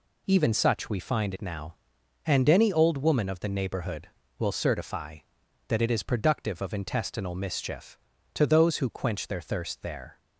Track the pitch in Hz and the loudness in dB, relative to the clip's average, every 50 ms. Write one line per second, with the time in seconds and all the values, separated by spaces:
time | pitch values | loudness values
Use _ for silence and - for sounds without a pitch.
0 | _ _ _ _ _ - 190 185 147 117 110 - - 147 110 - - - 107 95 | _ _ _ _ _ 2 4 4 4 4 2 2 2 2 0 0 -2 -4 -4 -4
1 | - - 123 110 107 98 92 - 95 92 82 78 76 82 - _ _ _ _ _ | -2 -2 0 0 0 -2 -2 -4 -6 -6 -6 -6 -8 -10 -12 _ _ _ _ _
2 | _ _ _ _ _ 165 143 131 127 139 165 202 226 220 175 165 160 170 160 139 | _ _ _ _ _ 2 2 4 6 6 6 6 4 2 4 4 2 2 2 0
3 | 135 160 147 123 101 95 95 - - 101 98 98 98 95 - 92 82 92 82 76 | 0 2 2 2 0 -2 -4 -4 -4 -2 -2 -2 -2 -2 -2 -4 -4 -4 -6 -6
4 | - - _ _ _ _ _ _ 117 101 - - - 139 113 - - - - 85 | -8 -14 _ _ _ _ _ _ -2 -2 -2 0 0 0 0 0 -2 -6 -6 -8
5 | 76 76 80 80 _ _ _ _ _ _ _ _ _ _ - 107 117 113 120 107 | -8 -8 -14 -16 _ _ _ _ _ _ _ _ _ _ 0 0 2 2 0 -2
6 | - - 131 113 104 156 147 - - 110 90 - 101 87 110 101 98 - - 120 | 0 -2 -2 2 2 0 0 0 -4 -6 -4 -4 -6 -4 -4 -4 -4 -2 -4 -4
7 | 107 - - 117 98 90 90 92 98 95 - - - - 76 64 - - - _ | -4 -4 -6 -6 -4 -4 -4 -4 -4 -4 -6 -6 -6 -8 -8 -8 -10 -20 -20 _
8 | _ _ _ _ _ _ _ - 151 120 156 160 165 170 - - 135 117 _ - | _ _ _ _ _ _ _ 0 2 4 6 6 6 4 2 0 -2 -2 _ -2
9 | - 123 107 - - - 101 90 - - 113 90 85 - - _ - 85 76 67 | -2 -2 -2 -2 -4 -6 -6 -6 -4 -2 -4 -4 -2 -6 -10 _ -8 -8 -8 -8
10 | 64 65 - _ _ _ _ | -12 -16 -18 _ _ _ _